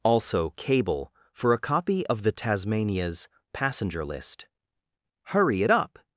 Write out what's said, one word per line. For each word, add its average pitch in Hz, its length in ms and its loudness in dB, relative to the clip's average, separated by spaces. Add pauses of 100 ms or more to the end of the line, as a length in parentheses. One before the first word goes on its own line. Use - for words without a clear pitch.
Also 110 480 2
cable 92 600 -2 (180)
for 120 220 2
a 117 60 0
copy 175 460 -2
of 110 160 -2
the 104 100 2
Tasmania's 101 960 -2 (240)
passenger 98 520 -2
list. - 440 -8 (760)
Hurry 147 380 2
it 160 100 4
up!" - 280 0 (200)